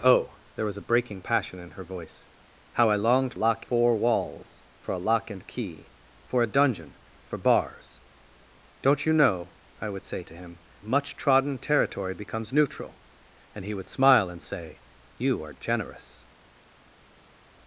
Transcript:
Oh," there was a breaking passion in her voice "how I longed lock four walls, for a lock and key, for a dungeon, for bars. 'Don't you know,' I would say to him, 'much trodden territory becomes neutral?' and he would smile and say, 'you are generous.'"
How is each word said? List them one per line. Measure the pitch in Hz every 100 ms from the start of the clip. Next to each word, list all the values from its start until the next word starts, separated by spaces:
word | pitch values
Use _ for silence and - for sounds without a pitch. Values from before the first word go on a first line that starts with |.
Oh," | 127 113 - - -
there | -
was | 110 98
a | -
breaking | 120 120 98
passion | - 117 - 92
in | 87
her | -
voice | 87 90 80 - - - - _ -
"how | - 117
I | 104
longed | 110 131 131
lock | 90 110 110
four | - 120 120 110
walls, | 117 107 82 82 - - - _
for | -
a | 92
lock | 95 113 -
and | 98 -
key, | - 101 80 - - - - -
for | 123
a | 117
dungeon, | 143 143 104 76 - - -
for | - 101
bars. | 127 113 73 - - - - _ _ _ - - - _
'Don't | 135 143 156
you |
know,' | 160 131 90 87 - - -
I | 107
would | 98
say | - 98
to | 87
him, | 85 90 85 - -
'much | 101 131 - -
trodden | - 135 139 135
territory | - 147 113 - 95
becomes | 92 107 113 110
neutral?' | 143 147 - - - - - - - -
and | 104
he | 95
would | 101 92
smile | - 135 127 92
and | 87
say, | - 92 82 76 - - - -
'you | 131 98
are | 78
generous.'" | 69 - 117 71 - - - - _ _ _ _ _ _ _ - - - - _ -